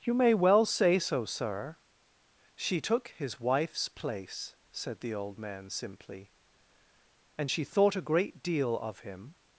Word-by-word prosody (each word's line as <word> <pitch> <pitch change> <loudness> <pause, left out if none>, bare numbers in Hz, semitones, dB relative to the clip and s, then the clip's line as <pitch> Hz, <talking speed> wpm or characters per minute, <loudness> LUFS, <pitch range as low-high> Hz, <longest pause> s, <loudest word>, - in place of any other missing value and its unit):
"You 240 - +1
may 245 -2 +7
well 205 +2 +7
say 180 -4 +5
so, 130 -9 -1
sir; 110 +11 -5 0.8
she 175 -4 -1
took 235 +7 0
his 135 -5 -7
wife's 135 +7 0
place," 105 - -7 0.2
said - - -7
the 120 -2 -5
old 100 0 -7
man 95 -2 -10
simply. 100 -3 -9 1.1
"And 145 -3 -2
she 155 +4 +1
thought 200 +6 +4
a 175 -5 -5
great 170 +5 +1
deal 140 -10 0
of 110 -3 -8
him?" 100 - -13
140 Hz, 150 wpm, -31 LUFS, -, 1.1 s, may